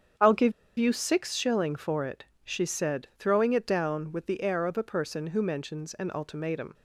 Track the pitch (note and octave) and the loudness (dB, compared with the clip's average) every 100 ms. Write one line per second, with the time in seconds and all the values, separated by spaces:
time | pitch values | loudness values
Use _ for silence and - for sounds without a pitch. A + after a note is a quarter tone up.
0 | _ _ G#3+ G#3+ A#3+ - _ - A#3+ A#3 | _ _ 6 8 4 2 _ 0 2 2
1 | - E4+ - - B3+ A3+ D#3+ D3 - D3+ | 0 0 0 -4 0 0 0 -2 -2 -2
2 | C3+ - - _ - - F3 - D#3+ C#3 | -2 -8 -18 _ -10 -4 -4 -2 -2 -2
3 | - _ G3+ G3+ A3+ A#3+ - F#3 D#3+ D3+ | -8 _ 2 4 4 2 0 0 0 -2
4 | D#3 E3 - F#3+ G3 F3+ E3+ F3+ A3 F#3 | -4 -6 -4 -2 0 0 0 -2 -2 -4
5 | D3+ D#3+ D#3+ G3+ G3+ D3 - D#3 D#3 - | -2 -4 -4 -2 -2 -2 -6 -10 -10 -6
6 | F#3 D3+ D#3 D3+ D#3+ D#3 A#2+ - | -6 -6 -8 -6 -4 -4 -8 -12